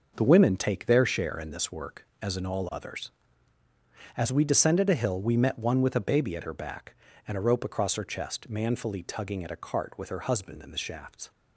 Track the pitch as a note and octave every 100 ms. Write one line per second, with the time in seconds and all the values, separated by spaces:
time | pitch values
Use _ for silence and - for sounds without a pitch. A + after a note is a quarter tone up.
0 | _ - A#2 F3+ D3 F#2+ - F#2+ - A#2+
1 | B2 - E2 D#2+ D#2+ D2+ - E2 C#2+ -
2 | _ _ G2+ F#2 F#2 F#2+ F2+ - - -
3 | - _ _ _ _ _ _ _ _ -
4 | - - A2+ C3 D3 C#3 D#3+ E3+ G3 C3+
5 | G#2+ F#2 G#2+ A#2+ C3 - A#2 C3 C3 B2
6 | F#2+ C#3+ B2 E2 E2 D#2 D2+ - - _
7 | - - - G2 A2 A#2+ - - G2 -
8 | G2 - C#2+ - - G#2+ A2 A#2+ A#2 G2
9 | F2 - G2+ G2 E2+ E2+ - A2+ - -
10 | F#2 F#2 - A#2 - D2+ C#2+ C#2 - D#2+
11 | D2+ - - _ _